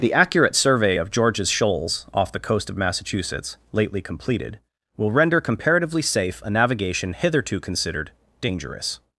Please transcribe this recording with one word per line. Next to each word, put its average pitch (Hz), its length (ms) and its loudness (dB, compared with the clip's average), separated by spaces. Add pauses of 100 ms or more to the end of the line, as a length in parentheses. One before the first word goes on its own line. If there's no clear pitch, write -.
The 117 120 2
accurate 156 420 4
survey 110 420 4
of 87 160 -2
Georges 113 380 2
Shoals, 85 640 0
off 98 180 0
the - 80 -8
coast 104 300 -2
of 95 80 -8
Massachusetts, - 800 -4 (160)
lately 101 260 0
completed, 90 580 -6 (380)
will 107 160 0
render 160 300 4
comparatively 160 600 0
safe 92 400 -2
a - 80 -8
navigation 104 640 0
hitherto 135 480 -2
considered 80 520 -6 (280)
dangerous. - 640 -6 (160)